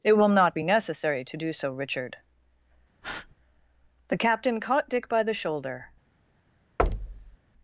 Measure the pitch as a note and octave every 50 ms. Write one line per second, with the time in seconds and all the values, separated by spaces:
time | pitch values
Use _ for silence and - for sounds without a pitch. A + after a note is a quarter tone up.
0 | - G#3+ G#3+ G#3+ G#3 G#3 G3+ G3 F3+ E3+ - D#3+ D#3 E3+ G3+ A3+ - - D#3 -
1 | - D#3 C#3+ B2+ C3 - - D#3+ D#3+ D#3+ D#3 - - C#3 C3 C3 C3+ C3+ - C#3
2 | B2+ A#2 - - _ _ _ _ _ _ _ _ _ _ _ _ _ _ _ _
3 | - - - - - - - _ _ _ _ _ _ _ _ _ _ _ _ _
4 | _ _ - - - A3+ A3+ A3+ - C4 A#3 A3 - A3 C4 D4 - - B3 B3
5 | - _ A#3 A3+ A3 A3 G#3+ - - F3 D#3 D3 C3+ C3 B2+ B2+ - - - _
6 | _ _ _ _ _ _ _ _ _ _ _ _ _ _ _ - - - - -
7 | - - - - - - - _ _ _ _ _